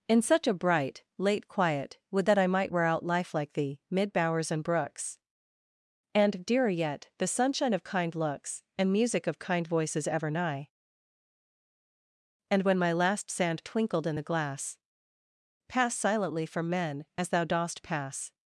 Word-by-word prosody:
In 225 +1 +7
such 320 +5 +4
a 240 - +5
bright, 170 -7 +1
late 200 +2 +1
quiet, 160 -8 0
would 195 -1 +1
that 210 -2 +6
I 190 - +5
Might 190 0 +1
wear 175 -1 +2
out 165 -1 +2
life 175 0 -1
like 150 -2 -2
thee, 145 -1 -3
mid 200 +2 0
bowers 165 -3 +1
and 155 -2 -2
brooks, 165 -3 -2 1.0
And, 205 -3 +3
dearer 245 0 +3
yet, 165 -6 -3
the 185 - 0
sunshine 260 - +2
of 180 - -1
kind 175 -4 -2
looks, 155 -3 -4 0.2
And 190 0 +3
music 210 -4 +2
of 170 -2 -2
kind 175 -4 -1
voices 160 -2 0
ever 160 -1 -1
nigh; 150 -4 -3 1.8
And 195 -1 +4
when 190 -1 +4
my 175 -1 +3
last 180 +4 +1
sand 165 -4 0
twinkled 220 -8 -1
in 155 -2 -1
the 155 - -4
glass, 150 -4 -3 0.9
Pass 250 -2 +2
silently 190 -8 0
from 165 +1 -4
men, 160 -5 -2
as 180 -1 -1
thou 175 -2 +2
dost 170 0 -1
pass. 140 -5 -5
175 Hz, 165 wpm, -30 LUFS, 160-195 Hz, 1.8 s, In